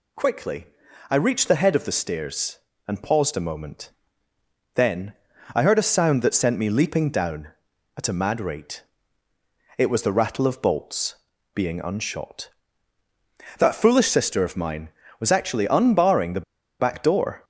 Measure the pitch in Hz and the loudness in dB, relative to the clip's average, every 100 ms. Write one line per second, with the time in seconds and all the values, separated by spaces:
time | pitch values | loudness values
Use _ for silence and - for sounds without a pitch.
0 | _ - 277 - - 73 - _ _ - | _ -4 -2 -2 -8 -10 -12 _ _ -20
1 | - 139 156 127 - 160 196 - - - | -2 0 2 0 2 4 4 2 -2 -6
2 | - 85 73 - - - _ _ - 101 | -4 -6 -6 -6 -8 -10 _ _ -8 -8
3 | - 156 139 - 85 78 76 - - _ | 0 0 2 -2 -6 -6 -10 -14 -20 _
4 | _ _ _ _ _ _ _ - 123 90 | _ _ _ _ _ _ _ 0 0 0
5 | 101 - _ _ - 117 147 220 - - | -10 -14 _ _ -4 2 4 4 2 2
6 | 165 135 110 - 123 117 107 110 151 160 | 2 4 2 2 0 0 0 2 2 2
7 | 151 - 87 78 76 _ _ _ _ - | 0 0 -2 -6 -12 _ _ _ _ -8
8 | - 90 98 113 92 76 73 - _ _ | -6 -2 -2 -2 -6 -8 -12 -18 _ _
9 | _ _ _ _ _ _ _ - 123 117 | _ _ _ _ _ _ _ -2 0 2
10 | 110 98 110 - 131 123 101 76 - - | 2 2 0 0 -2 2 0 0 -6 -8
11 | - - _ _ _ - 90 85 78 101 | -8 -10 _ _ _ -4 -4 -4 -6 -6
12 | - - - - - _ _ _ _ _ | -8 -8 -12 -14 -20 _ _ _ _ _
13 | _ _ _ _ - - 127 - 220 254 | _ _ _ _ -20 0 0 4 4 4
14 | - 139 - 101 90 - 82 78 80 _ | 4 0 0 -2 -2 -2 -6 -6 -10 _
15 | - _ 113 190 - 117 101 160 247 185 | -20 _ 0 0 0 -2 2 4 4 4
16 | 180 160 87 90 - _ _ _ 123 - | 4 2 0 -4 -8 _ _ _ -4 0
17 | 151 185 - - | 0 0 -2 -6